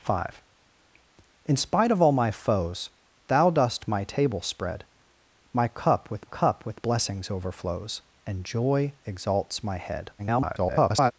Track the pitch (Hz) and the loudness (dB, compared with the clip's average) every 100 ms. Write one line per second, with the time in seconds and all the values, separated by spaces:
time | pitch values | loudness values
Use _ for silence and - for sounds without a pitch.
0 | - 95 - - _ _ _ _ _ _ | 0 -2 -2 -10 _ _ _ _ _ _
1 | _ _ _ _ - 139 - 180 233 202 | _ _ _ _ 0 0 2 2 2 6
2 | 160 139 117 - - 101 85 90 - _ | 6 6 2 0 0 0 0 -4 -10 _
3 | _ _ - 135 175 160 123 - - 104 | _ _ 0 4 4 4 2 0 -4 -4
4 | 98 - 143 98 - - 90 - - _ | -2 0 0 0 -6 -6 -6 -6 -12 _
5 | _ _ _ _ _ 123 120 - 170 117 | _ _ _ _ _ 0 0 0 2 2
6 | - 107 - - 160 - - - 117 117 | -2 -12 -10 0 0 0 -8 -6 -2 0
7 | - 98 92 95 92 - 87 87 104 - | -2 -4 -6 -6 -6 -6 -6 -6 -6 -12
8 | _ _ - 92 90 117 127 139 143 - | _ _ -8 -8 -4 -2 0 0 -2 -6
9 | - 95 - 98 - - 104 92 - 76 | -12 -6 0 0 0 -6 -6 -6 -6 -8
10 | - - 101 120 135 - 90 - 120 107 | -10 -10 -2 0 0 -2 0 2 2 4
11 | 127 | 2